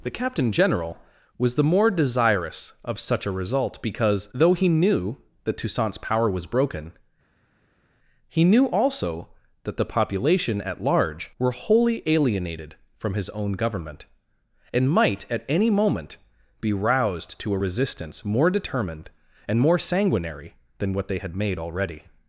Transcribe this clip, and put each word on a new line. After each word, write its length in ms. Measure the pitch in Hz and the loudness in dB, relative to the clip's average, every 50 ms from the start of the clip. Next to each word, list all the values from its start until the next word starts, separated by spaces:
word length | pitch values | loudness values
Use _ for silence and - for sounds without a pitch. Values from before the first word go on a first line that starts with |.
| - | -6
The 80 | 131 | -8
Captain 400 | - - 247 254 247 - 131 117 | -6 -4 -6 -4 -2 0 0 0
General 480 | 101 - 185 196 123 90 82 82 85 - - _ _ _ _ _ _ | 2 2 2 2 2 -2 -2 -6 -10 -12 -20 _ _ _ _ _ _
was 180 | - 123 123 - | -2 0 2 2
the 80 | - 143 | 2 2
more 280 | 151 170 196 214 226 | 4 4 4 4 2
desirous 800 | 190 175 151 131 117 127 117 113 107 95 85 80 - - - - - _ - | 2 2 0 0 0 2 2 2 2 2 -2 -4 -8 -10 -12 -12 -16 _ -8
of 160 | - 113 - | -8 -6 -4
such 260 | - - 123 110 - | -2 -2 -2 -2 -2
a 120 | 104 95 | -4 -4
result 440 | 95 92 95 123 135 127 104 - - - | -4 -4 -2 -2 -2 -2 -2 -6 -6 -6
because, 460 | 113 95 - 120 107 104 98 - - - | -6 -2 0 2 2 2 0 -2 -8 0
though 200 | 123 156 175 185 | 2 4 4 4
he 160 | 175 190 180 | 4 2 2
knew 480 | 165 156 170 208 196 107 90 98 139 - _ _ _ _ _ | 4 4 4 2 2 0 -2 -4 -6 -8 _ _ _ _ _
that 140 | - 139 | -4 -4
Toussaint's 420 | - - 110 - - 113 107 - - | -2 -2 -2 0 0 0 -2 -2 -6
power 300 | - - 110 113 117 110 | -4 -2 0 2 2 2
was 160 | 92 90 82 | 0 -2 -4
broken, 480 | - - 127 143 - - 78 76 82 - _ _ _ _ _ _ _ _ _ _ _ _ _ _ _ _ _ _ _ _ _ _ _ _ _ _ _ | -2 0 0 0 0 -2 -10 -10 -12 -16 _ _ _ _ _ _ _ _ _ _ _ _ _ _ _ _ _ _ _ _ _ _ _ _ _ _ _
he 160 | - 160 165 | 2 4 6
knew 220 | 180 208 247 269 | 6 6 6 4
also 600 | 254 - 190 233 277 - - - 87 82 82 78 - - _ _ _ _ _ _ | 4 2 0 0 0 0 -2 -4 -4 -4 -6 -10 -14 -20 _ _ _ _ _ _
that 120 | 107 - | -8 -2
the 80 | - 107 | -2 -4
population 760 | - - 117 107 - 98 92 107 147 180 180 - - 107 101 | 0 0 0 0 0 0 -2 2 2 2 2 2 -2 -2 -2
at 200 | - 98 90 - | -2 -4 -6 -4
large 500 | 104 131 165 165 104 80 76 82 - - _ _ | -2 0 2 2 2 0 -2 -8 -12 -14 _ _
were 120 | 127 127 | 0 0
wholly 520 | 120 - - - 208 233 240 233 226 - - | 0 -2 2 4 4 4 4 2 0 -2 0
alienated 680 | 160 156 160 147 127 104 95 90 87 85 78 78 76 - _ _ _ _ | 0 2 4 4 2 2 0 -2 -4 -6 -8 -10 -14 -16 _ _ _ _
from 180 | _ - 104 92 | _ -4 -2 -2
his 140 | 107 92 - | -2 -4 -4
own 220 | - 107 104 104 | -4 -4 -4 -2
Government, 540 | 98 90 113 117 110 92 80 78 73 - - _ _ _ _ _ _ _ _ _ _ _ _ _ | -2 0 -2 -2 -2 -4 -6 -8 -12 -14 -18 _ _ _ _ _ _ _ _ _ _ _ _ _
and 180 | - 127 131 135 | 0 0 2 4
might 400 | 165 214 233 151 98 - - - | 4 4 4 2 0 -2 -4 -6
at 140 | 120 113 - - | -6 -6 -2 0
any 200 | 147 175 214 233 | 0 2 2 2
moment 480 | 208 202 214 208 123 87 78 - - _ _ _ _ _ _ _ _ _ | 2 2 2 2 0 -2 -4 -10 -16 _ _ _ _ _ _ _ _ _
be 120 | - 107 | -2 -2
roused 680 | 104 95 98 113 127 131 123 104 90 82 - - - _ | 0 0 2 2 2 2 2 0 -2 -4 -8 -10 -12 _
to 120 | - 110 | -4 -2
a 60 | 98 | -2
resistance 680 | 95 98 95 87 110 135 - - - 82 78 - - - | 0 0 -2 0 -2 -2 -2 -2 -6 -8 -8 -8 -6 -4
more 260 | 104 104 120 151 180 | -2 0 2 2 2
determined 600 | 185 202 - - - 131 107 87 80 78 80 - _ _ _ _ _ _ _ - | 2 0 -4 -4 -4 -4 -4 -4 -6 -10 -14 -18 _ _ _ _ _ _ _ 0
and 120 | 107 117 | 2 4
more 180 | 127 156 175 170 | 4 4 4 2
sanguinary 760 | - - 175 185 208 190 127 92 82 82 76 73 73 - _ _ _ _ _ _ | 2 0 0 2 2 2 2 0 -2 -4 -10 -12 -16 -18 _ _ _ _ _ _
than 140 | 104 95 | -2 -2
what 160 | 95 98 95 - | 0 -2 -2 -2
they 100 | 98 90 | -4 -4
had 180 | - 90 82 | -4 -6 -4
made 240 | 92 107 104 92 82 | -2 -2 -2 -2 -4
already. 460 | 82 85 82 92 98 85 80 76 - - _ _ _ | -6 -6 -2 -2 -4 -4 -4 -14 -16 -20 _ _ _